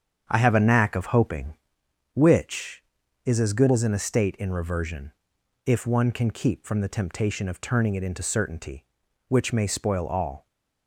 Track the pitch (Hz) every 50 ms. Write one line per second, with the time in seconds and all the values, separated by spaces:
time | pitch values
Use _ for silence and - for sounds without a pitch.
0 | _ _ _ _ _ _ 107 113 123 123 107 110 104 113 117 120 107 101 - 92
1 | - - - 120 113 - 82 71 69 71 - _ _ _ _ _ _ _ _ _
2 | _ _ _ 127 147 175 143 90 - _ - - - - - - _ _ _ _
3 | _ _ _ _ _ 131 120 113 117 101 101 113 135 131 131 113 117 113 104 101
4 | - - - 120 104 95 - - 104 95 92 87 85 85 90 85 82 80 85 71
5 | 69 71 _ _ _ _ _ _ _ _ _ _ _ 131 123 110 - 117 120 120
6 | 120 123 113 - 120 113 - - - 135 90 - _ - 107 107 101 95 - -
7 | 98 87 - - 113 104 - - 104 92 87 - - - 127 120 113 107 98 95
8 | 92 92 90 - 92 - - 113 98 - 82 85 - - 67 65 _ _ _ _
9 | _ _ _ _ _ _ 131 123 - - 120 113 104 95 - - - 110 98 90
10 | 82 - 82 92 87 71 67 69 _ _ _ _ _ _ _ _ _